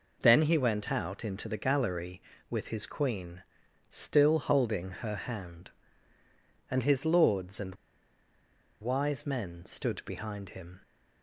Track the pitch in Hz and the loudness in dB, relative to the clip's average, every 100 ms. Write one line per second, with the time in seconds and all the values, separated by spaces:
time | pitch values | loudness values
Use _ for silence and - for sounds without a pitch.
0 | _ _ 120 123 151 165 123 107 - 135 | _ _ 6 6 6 4 2 0 -2 -2
1 | 87 98 110 95 110 107 131 143 110 87 | -2 -4 -4 -4 -4 -2 0 2 2 -2
2 | 87 90 - - _ 117 - 110 - - | -6 -10 -18 -20 _ -4 -2 -6 -6 -2
3 | 143 104 87 90 - _ _ _ _ - | -2 -2 -6 -12 -18 _ _ _ _ -6
4 | - 147 147 156 - 139 117 98 92 90 | 2 6 6 4 4 2 4 0 -4 -6
5 | 113 104 - 110 90 85 90 _ _ _ | -6 -4 -4 -6 -8 -12 -18 _ _ _
6 | _ _ _ _ _ _ _ 131 123 135 | _ _ _ _ _ _ _ -2 2 2
7 | 160 175 147 98 92 - 95 92 _ _ | 2 4 4 2 -4 -8 -8 -10 _ _
8 | _ _ _ _ _ _ _ _ 110 135 | _ _ _ _ _ _ _ _ -2 0
9 | 143 143 143 131 92 85 90 - 123 104 | 0 -2 -2 -2 -4 -8 -10 -4 -2 -2
10 | - 95 107 104 98 98 87 90 _ _ | -6 -6 -6 -6 -8 -10 -12 -14 _ _
11 | _ _ | _ _